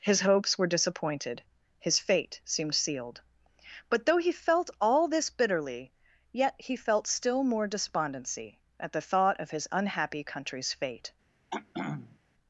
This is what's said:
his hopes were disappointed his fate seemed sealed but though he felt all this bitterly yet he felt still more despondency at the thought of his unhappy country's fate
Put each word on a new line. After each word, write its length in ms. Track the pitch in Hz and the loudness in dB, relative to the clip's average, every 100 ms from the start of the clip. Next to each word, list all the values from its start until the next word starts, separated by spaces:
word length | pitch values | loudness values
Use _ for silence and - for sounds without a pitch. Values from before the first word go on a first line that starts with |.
his 180 | - 196 | 2 2
hopes 360 | 190 196 - - | 4 4 2 0
were 80 | |
disappointed 760 | 180 170 180 175 160 147 - 120 _ _ _ _ | 0 2 0 -2 -6 -4 -6 -10 _ _ _ _
his 200 | 170 - | -2 0
fate 420 | - 180 - - | 2 0 0 -14
seemed 300 | - - 156 | -6 -4 0
sealed 480 | 151 - 139 120 - _ _ _ _ - - _ | 0 -2 -4 -8 -14 _ _ _ _ -20 -20 _
but 200 | 233 269 | 2 4
though 100 | 339 | 4
he 140 | 339 | 2
felt 400 | - - 330 339 - | 0 2 2 2 0
all 260 | 214 277 330 | 4 4 4
this 220 | 311 - | 2 -2
bitterly 640 | - 226 175 139 123 131 _ _ _ _ | 0 2 2 -2 -8 -12 _ _ _ _
yet 240 | 233 262 - | -2 -2 -2
he 180 | - | -6
felt 300 | 262 - 214 | -4 2 0
still 380 | - - 247 254 | 0 -2 0 0
more 240 | 269 220 208 | 0 0 -2
despondency 960 | 202 - 170 151 135 127 - 110 _ _ _ | -4 -2 -2 -2 -4 -8 -10 -12 _ _ _
at 140 | 196 | -6
the 80 | 160 | -6
thought 380 | - 190 190 - | 0 4 4 2
of 120 | 156 | -4
his 180 | 156 - | -6 -2
unhappy 540 | 175 202 185 151 151 | -2 0 -2 -2 -4
country's 480 | 147 143 139 131 - | -8 -10 -8 -8 -8
fate 400 | - 135 113 - _ _ _ _ - - - 392 147 120 - _ _ | -4 -6 -6 -16 _ _ _ _ -10 -8 -8 -6 -6 -10 -20 _ _